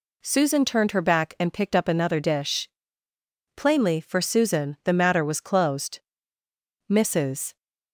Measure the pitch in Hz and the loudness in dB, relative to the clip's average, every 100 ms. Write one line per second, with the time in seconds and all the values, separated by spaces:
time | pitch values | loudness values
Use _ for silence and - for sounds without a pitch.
0 | _ _ - 269 294 294 262 226 208 196 | _ _ -2 0 2 2 0 0 0 0
1 | 170 165 160 - 175 - 202 185 175 165 | 0 0 0 -4 -4 -2 0 0 0 0
2 | 170 160 160 147 143 - - _ _ _ | 0 -2 -2 -2 -4 -8 -8 _ _ _
3 | _ _ _ _ _ - 285 302 196 160 | _ _ _ _ _ -2 0 2 2 -2
4 | - 185 - 226 220 165 143 147 - 180 | -2 -4 0 0 2 0 -4 -4 0 2
5 | 180 175 151 156 - 190 165 139 - - | 2 2 0 -4 -2 0 0 -2 -8 -12
6 | _ _ _ _ _ _ _ _ _ 202 | _ _ _ _ _ _ _ _ _ 0
7 | 220 175 139 139 - _ _ _ _ | 2 0 -2 -4 -10 _ _ _ _